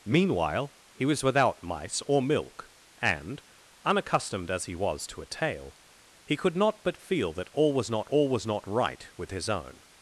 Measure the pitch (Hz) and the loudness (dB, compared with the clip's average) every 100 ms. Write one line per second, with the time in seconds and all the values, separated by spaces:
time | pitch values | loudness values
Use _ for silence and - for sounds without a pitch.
0 | 101 147 190 98 78 87 143 - - - | 2 2 4 2 2 0 -4 -10 -20 -2
1 | 131 143 135 131 120 - 127 80 78 - | 0 2 2 4 4 2 -6 -6 -6 -6
2 | - 143 131 135 65 - - - - - | 2 2 4 0 -2 -12 -18 -20 -20 -2
3 | 113 78 78 143 - - - - 156 196 | 0 0 -4 -12 -14 -20 -20 -6 0 0
4 | - 156 - 101 87 92 - 87 98 73 | 2 -2 0 -6 -4 -4 -4 -2 -2 -2
5 | - - - - 156 80 67 - - - | -8 -12 -12 -6 -4 -4 -12 -18 -20 -20
6 | - - - 151 185 170 214 - 185 - | -20 -20 -4 0 0 2 2 2 -6 -6
7 | - 185 90 80 92 - 151 135 107 113 | -2 0 0 -4 -6 2 2 2 0 -2
8 | - 143 143 120 107 104 - 110 95 64 | 2 2 2 0 0 -4 -2 0 0 -2
9 | - - 85 95 82 98 64 - - - | -16 -12 -8 -6 -2 -4 -6 -18 -20 -20